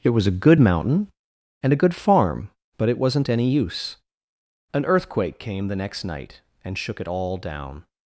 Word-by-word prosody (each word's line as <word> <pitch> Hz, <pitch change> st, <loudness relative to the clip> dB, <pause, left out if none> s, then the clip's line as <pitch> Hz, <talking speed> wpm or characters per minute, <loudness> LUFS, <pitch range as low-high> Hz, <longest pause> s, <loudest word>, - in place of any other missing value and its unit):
It -, -, +4 dB
was 110 Hz, -4 st, +2 dB
a 100 Hz, -, +3 dB
good 150 Hz, -, +6 dB
mountain, 130 Hz, -, +3 dB, 0.5 s
and 135 Hz, 0 st, +2 dB
a -, -, +5 dB
good 175 Hz, +4 st, +3 dB
farm, 185 Hz, -, +2 dB, 0.3 s
but 110 Hz, -, +1 dB
it 120 Hz, -, 0 dB
wasn't 130 Hz, +1 st, 0 dB
any 120 Hz, +1 st, +1 dB
use; 140 Hz, -3 st, -2 dB, 0.8 s
an 140 Hz, 0 st, -1 dB
earthquake 185 Hz, 0 st, 0 dB
came 100 Hz, -3 st, -6 dB
the 100 Hz, -, -5 dB
next 95 Hz, +2 st, -7 dB
night 80 Hz, -8 st, -10 dB, 0.2 s
and 95 Hz, +1 st, -8 dB
shook -, -, -6 dB
it -, -, -8 dB
all 90 Hz, +1 st, -4 dB
down. 75 Hz, -3 st, -11 dB
110 Hz, 185 wpm, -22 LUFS, 95-140 Hz, 0.8 s, good